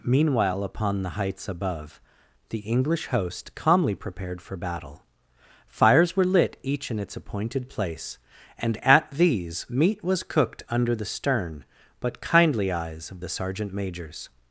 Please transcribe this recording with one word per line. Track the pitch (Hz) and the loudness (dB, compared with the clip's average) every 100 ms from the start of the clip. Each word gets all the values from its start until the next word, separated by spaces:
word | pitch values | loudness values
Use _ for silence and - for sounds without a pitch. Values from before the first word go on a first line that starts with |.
Meanwhile, | 120 135 160 123 98 92 | 2 4 4 4 2 2
upon | 101 - 107 98 | -4 0 0 0
the | 92 | -2
heights | 92 98 - - | -2 -4 -4 -8
above, | 87 95 80 76 - _ _ _ _ _ | -4 -2 -4 -8 -16 _ _ _ _ _
the | 113 | -8
English | 101 120 135 165 - | 0 0 2 -2 0
host | 117 90 - - | 0 0 -6 -14
calmly | - 156 180 139 | -2 2 4 4
prepared | 98 - - 92 90 | 0 -6 -6 -6 -6
for | - 90 | -8 -6
battle. | 90 85 - 78 _ _ _ _ _ - _ | -4 -6 -8 -16 _ _ _ _ _ -20 _
Fires | - 110 131 175 | 4 6 8 6
were | - | 2
lit | 185 190 123 - | 4 4 2 -2
each | 131 139 - | -4 -4 -2
in | 107 | -4
its | 101 | -4
appointed | - - 101 113 135 123 | -8 -6 -4 -2 -4 -4
place, | - 92 80 - - _ - - - | -2 -2 -4 -10 -14 _ -20 -20 -4
and | 117 107 | -2 0
at | 127 147 - | 4 4 4
these | 139 175 107 85 85 - | 0 2 2 -2 -8 -4
meat | 123 175 208 | 2 2 0
was | 175 185 | -2 -2
cooked | - 165 120 - - | 0 0 0 -2 -4
under | 120 120 | 0 0
the | 113 | 0
stern | 104 - 143 123 85 76 - _ _ _ | -4 -4 0 0 0 -8 -14 _ _ _
but | 123 - | -6 -6
kindly | - 170 170 117 98 | 0 4 4 2 0
eyes | 87 82 80 - | -2 -4 -8 -12
of | 92 | -10
the | 85 | -8
sergeant | - 95 95 104 | -6 -4 -4 -4
majors. | 98 98 87 80 - - _ _ | -4 -4 -6 -10 -12 -16 _ _